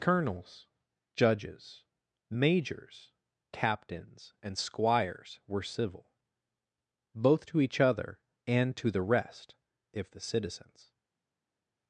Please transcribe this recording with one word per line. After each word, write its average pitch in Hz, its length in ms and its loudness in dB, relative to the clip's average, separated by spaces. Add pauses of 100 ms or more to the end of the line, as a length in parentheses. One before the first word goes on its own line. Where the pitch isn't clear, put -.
Colonels, 147 640 -2 (480)
judges, 104 720 0 (420)
majors, 143 840 -2 (400)
captains, - 920 -6
and 98 160 -8
squires - 880 -2
were 101 160 -4
civil, - 520 -8 (1000)
both 131 340 4
to 160 140 0
each 135 200 0
other 113 400 2 (260)
and 123 300 2
to 113 160 0
the 95 100 0
rest - 540 -2 (360)
if 101 160 -8
the - 120 -20
citizens. - 720 -8 (960)